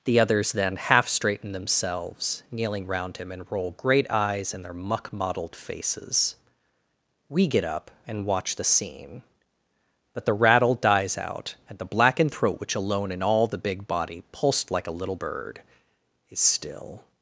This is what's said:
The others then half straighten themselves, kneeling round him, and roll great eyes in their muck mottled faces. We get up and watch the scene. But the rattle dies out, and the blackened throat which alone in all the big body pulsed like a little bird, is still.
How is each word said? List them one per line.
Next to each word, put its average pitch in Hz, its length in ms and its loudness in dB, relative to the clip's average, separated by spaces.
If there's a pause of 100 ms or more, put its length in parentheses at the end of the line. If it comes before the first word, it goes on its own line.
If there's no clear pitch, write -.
The 117 140 6
others 104 320 4
then 98 260 0
half - 300 6
straighten 104 440 -2
themselves, 90 1000 -4
kneeling 104 360 -4
round 92 300 -4
him, 90 160 -10
and 90 200 -12
roll 92 200 -2
great 131 380 2
eyes 104 440 0
in 95 80 -10
their 90 120 -12
muck 98 380 -4
mottled 92 440 -4
faces. - 800 -4 (920)
We 170 200 2
get 110 180 2
up 78 260 -6 (160)
and 104 180 -6
watch 95 300 -2
the 95 80 -6
scene. - 600 -2 (880)
But - 120 -6
the 110 80 4
rattle 117 400 6
dies 101 440 2
out, - 380 -8 (120)
and 101 100 -16
the 92 80 -8
blackened 127 460 4
throat 98 280 0
which - 160 -4
alone 101 360 0
in 90 100 -4
all 110 240 4
the 104 120 -4
big 98 280 -4
body 85 460 -4
pulsed - 400 0
like 90 160 0
a 85 40 -4
little 92 240 -4
bird, 73 480 -8 (680)
is - 100 -8
still. - 640 -2 (180)